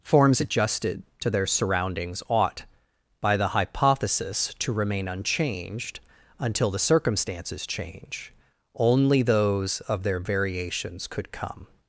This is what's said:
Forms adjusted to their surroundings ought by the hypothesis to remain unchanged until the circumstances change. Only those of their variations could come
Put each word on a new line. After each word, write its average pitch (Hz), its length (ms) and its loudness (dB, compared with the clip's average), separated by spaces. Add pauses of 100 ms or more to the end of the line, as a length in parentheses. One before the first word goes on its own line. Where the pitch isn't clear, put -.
Forms 139 380 6
adjusted - 640 0 (160)
to 123 100 -2
their 98 180 0
surroundings 90 800 -2
ought 110 380 0 (560)
by 104 160 2
the 98 120 0
hypothesis - 1080 0
to - 120 -2
remain 101 360 -2
unchanged 95 920 -4 (400)
until 113 320 0
the 98 80 -4
circumstances 101 880 -2
change. - 680 -10 (420)
Only 135 460 4
those 104 600 2
of 98 220 -4
their 92 160 0
variations 92 880 -4
could - 240 -8
come - 380 -10 (200)